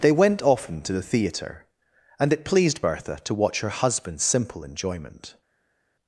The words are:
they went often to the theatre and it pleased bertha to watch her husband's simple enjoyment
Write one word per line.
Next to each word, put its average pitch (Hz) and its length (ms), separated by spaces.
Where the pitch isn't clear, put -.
they 151 100
went 202 300
often 117 400
to 95 120
the 95 100
theatre - 600
and 143 140
it 147 100
pleased 185 380
bertha 78 460
to 117 80
watch 104 260
her 107 100
husband's 98 540
simple 110 400
enjoyment 73 720